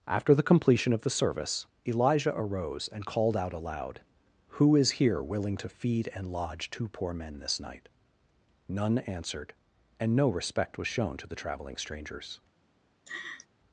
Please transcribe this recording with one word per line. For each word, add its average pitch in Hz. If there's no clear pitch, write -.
After 120
the 147
completion 131
of 113
the -
service, -
Elijah 139
arose 92
and 107
called 113
out 92
aloud, 78
"Who 147
is 139
here 101
willing 101
to -
feed 113
and 98
lodge 85
two 113
poor 87
men 78
this 67
night?" 67
None 104
answered, 82
and 113
no 139
respect 92
was 90
shown 90
to -
the -
traveling 69
strangers. -